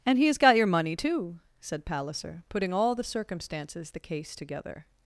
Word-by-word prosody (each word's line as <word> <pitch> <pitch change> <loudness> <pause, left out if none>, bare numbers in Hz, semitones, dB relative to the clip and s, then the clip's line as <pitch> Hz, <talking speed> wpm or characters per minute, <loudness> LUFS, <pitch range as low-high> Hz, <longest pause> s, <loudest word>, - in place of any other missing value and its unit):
"And 255 0 +4
he 300 - +7
has 295 -3 +3
got 260 -4 +9
your 225 -1 +5
money 165 -3 +1
too!" 180 - -3 0.2
said 155 -2 -8
Palliser, 150 +2 -7
putting 195 -3 -2
all 225 +6 +2
the 245 - -4
circumstances 170 -8 -7
the 160 - -11
case 155 -2 -9
together. - - -11
180 Hz, 190 wpm, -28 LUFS, 160-240 Hz, 0.2 s, got